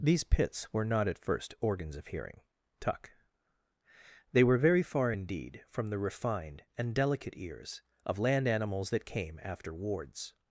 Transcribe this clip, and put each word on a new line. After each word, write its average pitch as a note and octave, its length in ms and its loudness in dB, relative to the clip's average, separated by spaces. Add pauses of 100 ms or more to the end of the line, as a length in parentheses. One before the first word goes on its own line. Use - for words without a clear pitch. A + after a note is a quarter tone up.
These D#3 200 4
pits - 500 2
were A2 100 2
not A2 240 2
at F2 120 -2
first - 420 -2
organs F2+ 380 -2
of - 100 -14
hearing; A#1+ 320 -8 (400)
tuck - 320 -4 (1200)
they B2+ 120 8
were B2 140 6
very E3+ 240 6
far B2+ 300 0
indeed F2+ 580 -6
from A2 220 -4
the G#2 80 -2
refined F#2+ 640 -4 (140)
and A#2+ 180 -4
delicate C#3 420 0
ears - 460 -10 (240)
of F#2+ 120 -2
land C3 280 2
animals G#2+ 460 0
that A2+ 160 0
came D#2+ 360 -6
after F2 300 -8
wards. F2 640 -6 (160)